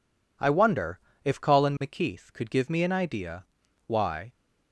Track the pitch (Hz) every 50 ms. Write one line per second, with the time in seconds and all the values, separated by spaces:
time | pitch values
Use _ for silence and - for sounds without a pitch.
0 | _ _ _ _ _ _ _ _ 127 143 147 175 214 226 170 110 85 80 87 _
1 | _ _ _ _ _ 139 135 - - 156 143 143 143 143 143 139 143 - - -
2 | 180 127 92 - - - _ - 120 107 - 131 127 - 160 165 175 180 185 185
3 | 185 160 - 104 90 85 82 90 - _ _ _ _ _ _ _ _ - 113 110
4 | 101 87 78 78 95 120 _ _ _ _ _ _ _ _